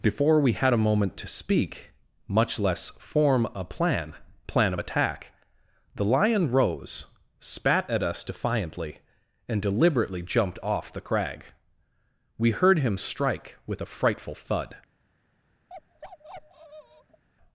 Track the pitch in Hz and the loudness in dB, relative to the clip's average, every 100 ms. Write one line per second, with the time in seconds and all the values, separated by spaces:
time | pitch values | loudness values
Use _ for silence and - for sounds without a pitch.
0 | 147 - 143 156 139 101 131 117 107 107 | 0 2 4 6 4 4 2 4 4 2
1 | 98 - - - - 196 92 - - _ | 0 -2 -4 -4 0 0 0 -6 -18 _
2 | _ _ - 98 117 - 98 87 - - | _ _ -2 0 0 0 0 2 -2 -6
3 | - 151 147 131 113 98 90 - 170 104 | -2 2 4 2 0 -4 -10 -2 0 0
4 | 76 - - - - 131 104 90 - 147 | -4 -12 -20 -18 -4 2 2 0 -2 -2
5 | 120 - - _ _ _ _ _ _ - | -2 -4 -16 _ _ _ _ _ _ -2
6 | 101 131 214 220 151 127 107 76 - - | 2 2 2 2 2 4 2 0 -4 -6
7 | - _ _ _ - - 135 170 185 113 | -8 _ _ _ -4 0 2 0 0 -2
8 | 90 87 - - 123 117 82 87 78 - | 0 -4 -8 -4 -2 0 -2 -4 -8 -8
9 | _ _ _ _ - 107 101 101 170 135 | _ _ _ _ -4 -2 0 2 2 2
10 | 95 92 87 120 95 - 104 98 - 95 | -2 -4 -2 0 0 -4 -4 -4 -4 -12
11 | - 107 80 76 - _ _ _ _ _ | -2 -2 -2 -8 -16 _ _ _ _ _
12 | _ _ _ - 117 110 185 180 131 95 | _ _ _ 0 0 4 4 4 2 0
13 | - - 139 87 - - - 104 98 - | -4 -2 -2 -2 -10 -16 -8 -6 -6 0
14 | 123 104 - 76 - 95 67 - _ _ | 0 0 -8 -12 -4 -2 -2 -12 _ _
15 | _ _ _ _ _ _ _ 719 _ _ | _ _ _ _ _ _ _ -20 _ _
16 | - 740 622 659 - 679 640 605 480 605 | -20 -20 -18 -20 -20 _ -20 -20 -20 -20
17 | _ 640 _ _ _ | _ _ _ _ _